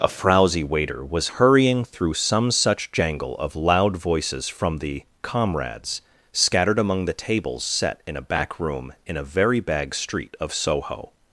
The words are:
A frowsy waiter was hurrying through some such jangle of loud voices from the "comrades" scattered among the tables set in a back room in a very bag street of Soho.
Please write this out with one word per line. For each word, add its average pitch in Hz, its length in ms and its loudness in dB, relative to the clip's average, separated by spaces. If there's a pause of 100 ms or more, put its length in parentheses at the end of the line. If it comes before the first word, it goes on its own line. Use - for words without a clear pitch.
A - 40 0
frowsy 92 560 4
waiter 73 420 -4
was 80 220 -2
hurrying 127 580 4
through 87 300 -2
some 117 400 0
such - 400 0
jangle 73 440 -2
of 76 200 -6
loud 90 400 4
voices 80 500 -2
from 80 320 -2
the 71 240 -6 (200)
"comrades" 78 800 -4 (300)
scattered 101 480 2
among 95 260 0
the 85 80 -2
tables 85 520 -4
set - 420 -2
in 76 80 -8
a 69 60 -6
back - 400 -4
room 69 320 -4 (140)
in 85 100 -6
a 71 80 -6
very 98 340 2
bag 76 340 -2
street - 460 -6
of 76 140 -6
Soho. - 580 -2 (220)